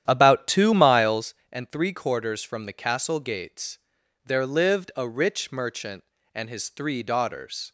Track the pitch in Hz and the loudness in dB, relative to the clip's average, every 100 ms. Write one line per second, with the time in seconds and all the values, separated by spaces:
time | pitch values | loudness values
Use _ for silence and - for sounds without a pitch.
0 | - 127 139 139 - 196 214 208 143 123 | 0 6 8 6 2 2 4 6 8 8
1 | 110 110 - - _ 123 120 147 185 180 | 4 0 -6 -16 _ -14 -10 -6 -6 -4
2 | 143 120 110 110 - 113 104 - 117 127 | -4 -2 -4 -8 -8 -10 -12 -8 -4 -4
3 | - 160 123 101 87 - - - _ _ | -4 -4 -4 -8 -10 -12 -12 -12 _ _
4 | _ _ - 131 131 147 180 196 180 - | _ _ -4 -2 0 2 2 2 -2 -8
5 | 123 117 185 - - 131 123 - 110 95 | -6 -2 -2 -2 -8 -6 -6 -6 -12 -12
6 | _ _ _ - 113 117 - - 147 127 | _ _ _ -10 -10 -8 -10 -6 -6 -6
7 | 107 120 113 67 65 - - | -2 -2 -2 -6 -12 -14 -12